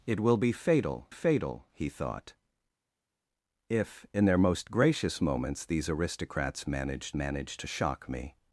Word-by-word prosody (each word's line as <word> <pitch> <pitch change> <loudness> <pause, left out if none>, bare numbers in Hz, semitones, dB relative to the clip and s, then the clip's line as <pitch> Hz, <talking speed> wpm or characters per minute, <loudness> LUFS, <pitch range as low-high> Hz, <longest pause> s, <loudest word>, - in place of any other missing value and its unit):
It 115 -2 0
will 120 +2 +6
be 120 +2 +3
fatal 125 - +1
fatal," - - 0
he - - -4
thought" - - -7 1.4
if, 110 -2 -2
in 100 0 +4
their 95 -2 +7
most 90 -1 +3
gracious 145 +7 +3
moments 70 +1 -1
these 80 -2 -2
aristocrats 85 -1 -3
manage 70 -2 -4
manage 70 -2 -4
to - - -8
shock - - -2
me." 65 +1 -8
85 Hz, 140 wpm, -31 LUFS, 70-110 Hz, 1.4 s, their